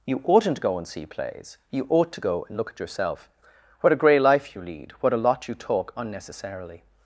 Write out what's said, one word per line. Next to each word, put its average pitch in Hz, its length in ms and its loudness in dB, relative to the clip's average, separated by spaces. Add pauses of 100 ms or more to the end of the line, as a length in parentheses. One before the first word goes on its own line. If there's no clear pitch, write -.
You 131 180 -2
oughtn't 190 380 4
go 95 160 -2
and 85 100 -8
see 78 180 -12
plays, - 520 -12 (120)
you 131 200 -6
ought 165 240 2
to - 80 -12
go 90 280 -2
and 107 80 -8
look 110 140 -6
at - 80 -20
yourself. 87 500 -6 (520)
What 156 120 6
a - 20 4
grey 147 240 6
life 139 360 4
you 98 60 -12
lead, 87 400 -12
what 127 120 2
a 120 40 0
lot 123 300 0
you 123 60 -8
talk 101 420 -4
unnecessarily. 98 880 -10 (220)